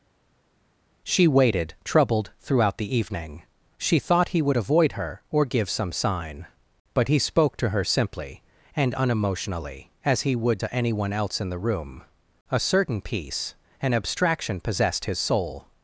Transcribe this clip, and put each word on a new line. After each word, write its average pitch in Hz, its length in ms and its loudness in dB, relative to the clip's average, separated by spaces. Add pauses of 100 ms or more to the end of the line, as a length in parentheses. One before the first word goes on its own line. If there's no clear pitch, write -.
(1080)
She 175 220 4
waited, 117 460 4 (100)
troubled, 113 460 2 (100)
throughout 113 380 2
the 110 180 -2
evening. 82 460 -4 (340)
She - 220 0
thought 175 300 2
he 170 120 0
would 139 160 2
avoid 143 360 2
her, 85 280 -8 (100)
or 151 140 2
give 113 240 0
some 95 240 -4
sign. 82 540 -4 (480)
But 120 140 2
he 147 100 2
spoke - 400 2
to 113 100 0
her 98 160 0
simply 95 560 -4 (340)
and 131 200 0
unemotionally, 98 960 -2 (100)
as 131 200 0
he 131 120 0
would 117 280 0
to - 180 -6
anyone 107 380 0
else 104 260 -4
in 95 100 -2
the 90 80 -4
room. 85 460 -4 (480)
A 127 80 2
certain 180 400 0
peace, - 560 -6 (260)
an 127 120 0
abstraction 117 680 -2
possessed 98 460 -2
his 95 120 -2
soul. 82 520 -4 (140)